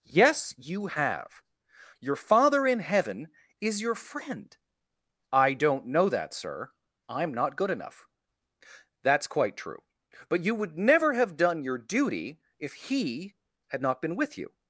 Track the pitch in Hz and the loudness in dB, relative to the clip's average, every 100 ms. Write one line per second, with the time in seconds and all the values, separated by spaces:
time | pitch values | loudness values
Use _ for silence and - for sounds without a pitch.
0 | _ 147 269 311 - - 127 190 202 151 | _ 6 6 4 -8 -14 -8 -8 -6 -2
1 | 139 78 - - _ _ _ _ - _ | -2 -2 -8 -20 _ _ _ _ -20 _
2 | 127 139 - 220 285 277 269 240 156 202 | -6 -6 4 6 6 4 2 0 0 0
3 | 110 95 160 _ _ _ 214 208 233 220 | 0 -8 -12 _ _ _ -4 -4 -4 -6
4 | - 294 302 147 - _ _ _ _ _ | -8 -14 -10 -10 -12 _ _ _ _ _
5 | _ _ _ 131 135 131 147 135 113 147 | _ _ _ 4 4 4 2 2 0 2
6 | 190 113 78 - 82 71 127 _ _ _ | 2 0 -4 -8 -10 -10 -12 _ _ _
7 | - 123 165 120 139 - 196 131 - - | -10 -6 -4 -2 -4 -2 -4 -4 -8 -16
8 | _ _ _ _ _ _ - - _ _ | _ _ _ _ _ _ -20 -20 _ _
9 | 135 143 - 151 110 - - - _ _ | 2 2 0 0 0 -2 -14 -14 _ _
10 | _ - - - 175 226 202 156 214 320 | _ -20 -4 -2 0 -2 -4 0 4 4
11 | 311 247 226 151 175 165 131 127 113 233 | 4 2 -2 2 0 2 -4 -6 -4 -2
12 | 262 95 92 156 _ _ 147 - - 269 | 0 -2 -8 -12 _ _ -14 -12 -4 -2
13 | 165 120 190 _ _ _ _ 135 131 131 | -2 -6 -12 _ _ _ _ -4 -2 -2
14 | 160 190 294 - - _ | -4 -4 -6 -6 -14 _